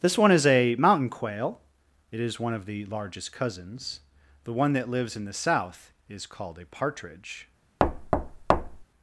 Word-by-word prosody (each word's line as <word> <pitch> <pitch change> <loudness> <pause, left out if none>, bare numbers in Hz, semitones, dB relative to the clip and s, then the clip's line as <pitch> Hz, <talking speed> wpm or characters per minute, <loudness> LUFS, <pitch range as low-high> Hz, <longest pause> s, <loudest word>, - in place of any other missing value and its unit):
This 180 +1 +3
one 210 -2 +8
is 160 -5 +7
a 125 -3 +6
mountain 130 -2 +6
quail; 105 -7 -6 0.5
it 110 - -8
is 115 -1 -3
one 115 0 -2
of 105 -4 -9
the 105 0 -8
largest 95 -4 -8
cousins. 115 - -7 0.5
The 115 - -7
one 145 +4 +2
that 125 -2 -1
lives 125 -2 -3
in 105 -2 -8
the 100 - -11
South 100 - -1 0.2
is 100 -3 -10
called 90 -6 -12
a 90 - -17
partridge." 75 - -8
115 Hz, 160 wpm, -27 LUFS, 100-125 Hz, 0.5 s, one